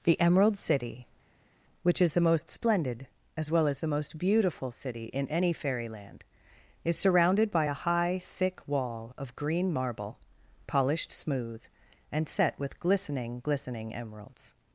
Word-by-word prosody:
The 165 - +3
Emerald 190 +5 +4
City, 125 - +2 0.8
which 175 +1 +2
is 175 -3 +4
the 175 - +2
most 165 -1 +2
splendid 135 - +1 0.3
as 155 -1 -3
well 165 -2 +3
as 140 -1 -1
the 160 - -3
most 150 +1 -2
beautiful 185 - 0
city 115 -3 -5
in 140 0 -2
any 170 +3 0
fairyland, 115 -9 -6 0.6
is 170 -1 +5
surrounded 190 +3 +5
by 160 -3 +1
a 145 -1 -1
high, 175 +4 -1
thick 185 0 -3
wall 120 -5 -4
of 130 -2 -10
green 165 +4 -1
marble, 130 -4 -5 0.5
polished 140 +4 0
smooth 120 -6 -2 0.5
and 155 0 -2
set 190 -6 +5
with 140 -1 -7
glistening 145 -11 0
glistening 125 -7 -2
emeralds. 105 -3 -8
150 Hz, 145 wpm, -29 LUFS, 125-175 Hz, 0.8 s, is